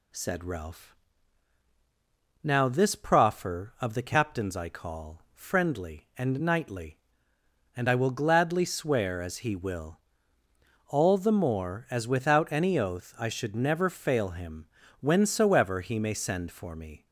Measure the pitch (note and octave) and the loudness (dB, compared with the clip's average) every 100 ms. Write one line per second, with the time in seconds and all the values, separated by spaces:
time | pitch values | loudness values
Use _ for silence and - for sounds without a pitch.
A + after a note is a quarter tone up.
0 | _ - - F2+ F2 E2 D#2 - - _ | _ -8 -6 -6 -6 -8 -10 -14 -20 _
1 | _ _ _ _ _ _ _ _ _ _ | _ _ _ _ _ _ _ _ _ _
2 | _ _ _ _ D3+ C#3 C3 C3+ G#3 - | _ _ _ _ 0 2 2 4 2 0
3 | - E3 A2 - G2 F2 G#2 _ A#2+ A2+ | 4 6 6 2 -8 -6 -10 _ -4 -4
4 | B2 D#3 D3+ - G2+ F2+ E2+ - F2+ D#2+ | 0 0 0 -2 -4 -4 -8 -10 -10 -10
5 | D#2 D#2+ _ _ - F#3+ F3 A#2 E2+ D#2 | -10 -16 _ _ -2 0 2 -2 -8 -12
6 | _ - B2+ C3 E3 E3+ C#3 F#2+ D#2 - | _ -4 -2 0 0 0 -2 -10 -12 -16
7 | _ _ _ _ _ _ _ - A#2+ B2 | _ _ _ _ _ _ _ -4 0 2
8 | C3 B2+ D3+ E3 E3+ F3 F3+ - D3+ C3+ | 0 0 4 4 4 0 -2 -4 0 0
9 | F#2+ F2+ F2+ - A#2+ F#2+ F#2+ F2 D#2 D#2+ | 0 -2 -6 -6 -6 -4 -4 -6 -10 -18
10 | _ _ _ _ _ _ _ _ _ C#3+ | _ _ _ _ _ _ _ _ _ 2
11 | E3+ G3 G3+ G#3 D#3 G2+ F2+ F#2+ - B2 | 4 4 2 2 2 0 -2 -6 -4 -4
12 | A2+ C3 C#3+ D3+ D#3+ D3 F#3 E3+ G2 F2+ | 0 0 4 4 4 0 0 2 0 -4
13 | - - A2+ - A2+ G#2+ C3+ D#3+ F#3 - | -10 -8 -6 -4 -6 -2 0 0 -2 -2
14 | - B2 G2 E2+ E2+ D#2 D#2+ _ - _ | 0 0 0 -6 -10 -12 -16 _ -20 _
15 | C3+ F3+ G#3 - G#3 E3+ F#2+ F#2 F2+ A2 | 2 4 2 2 4 6 4 -2 -4 -4
16 | G#2+ G#2 - F#2 E2+ - F2+ D#2+ D#2 D2 | -2 -4 -4 -6 -6 -10 -12 -12 -14 -18
17 | _ | _